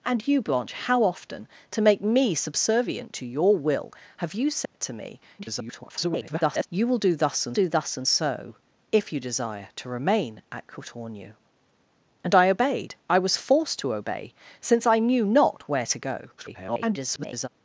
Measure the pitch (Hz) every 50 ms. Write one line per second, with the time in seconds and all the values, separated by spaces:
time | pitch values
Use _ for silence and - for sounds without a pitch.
0 | _ - 247 226 - 277 285 277 220 - 135 123 117 - - - - - 247 247
1 | 226 185 175 - - - - - - _ - - - _ - 214 208 214 208 -
2 | 185 214 233 262 277 226 170 - - 165 143 - - - 220 240 247 202 123 107
3 | - - - - 131 120 120 143 170 196 214 170 135 151 143 104 - - - -
4 | - - - - 175 160 - 208 262 294 294 - - - _ _ - - 120 110
5 | 98 98 104 - _ - - - 98 110 104 - 110 117 - - 120 - - -
6 | - 175 160 147 - - 147 165 165 147 - - - _ 170 180 226 240 254 226
7 | 214 185 170 147 165 143 - - - 131 123 220 190 170 165 156 - - - 131
8 | 127 - - - 160 147 120 - - 110 113 _ _ _ _ _ _ _ - 214
9 | 202 - 160 139 117 127 120 - 123 113 107 101 101 - _ - - 127 123 120
10 | 131 175 214 220 160 113 110 107 _ _ - 120 - - - - - - - 120
11 | 113 113 110 101 101 107 110 _ _ _ _ _ _ _ _ _ _ _ _ _
12 | _ _ _ _ - 175 202 185 180 190 190 - 240 285 233 120 104 107 - _
13 | _ - 170 185 185 185 - - - - 269 311 320 - - - - 135 110 107
14 | 104 113 95 104 98 110 _ _ - - - _ - - 233 233 - 240 226 226
15 | 226 240 254 247 214 196 220 277 285 - - - - - 147 131 117 - - 131
16 | - 135 120 - - - _ - - - 120 - 92 202 233 - 233 226 202 143
17 | 131 - - - 139 101 - 120 - 127 _ _